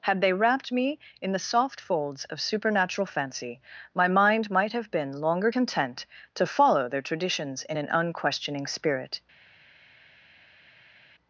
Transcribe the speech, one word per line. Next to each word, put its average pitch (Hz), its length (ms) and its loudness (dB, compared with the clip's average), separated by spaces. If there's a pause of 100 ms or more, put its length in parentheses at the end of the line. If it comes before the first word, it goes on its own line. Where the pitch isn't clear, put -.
Had 190 140 2
they 190 140 4
wrapped 233 380 2
me 254 260 -2 (240)
in 190 100 -2
the 190 140 -2
soft 247 340 0
folds 147 460 -4
of 151 160 -10
supernatural 202 640 0
fancy, 131 560 -6 (320)
my 180 140 4
mind 208 420 4
might 196 240 2
have 233 160 -4
been 143 320 -2
longer 175 300 2
content 226 580 0 (300)
to 185 100 2
follow 180 420 4
their 131 140 -2
traditions 160 640 -4
in 156 160 -4
an 147 160 -2
unquestioning 151 720 -2
spirit. 135 560 -4 (2000)